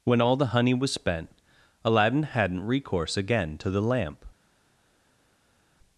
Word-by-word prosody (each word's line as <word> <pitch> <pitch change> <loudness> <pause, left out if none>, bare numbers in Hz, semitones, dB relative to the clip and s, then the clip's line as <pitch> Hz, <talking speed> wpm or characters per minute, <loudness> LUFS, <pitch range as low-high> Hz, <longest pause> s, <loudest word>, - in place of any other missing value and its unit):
When 120 0 +3
all 120 +2 +4
the 145 +1 +1
honey 120 +2 +3
was 135 +2 0
spent, 90 - -3 0.6
Aladdin 115 +6 +4
hadn't 95 -9 -1
recourse 105 - -2
again 100 -7 -1
to 95 - -4
the 100 +1 -1
lamp. 120 -1 -2
115 Hz, 130 wpm, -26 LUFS, 95-125 Hz, 0.6 s, all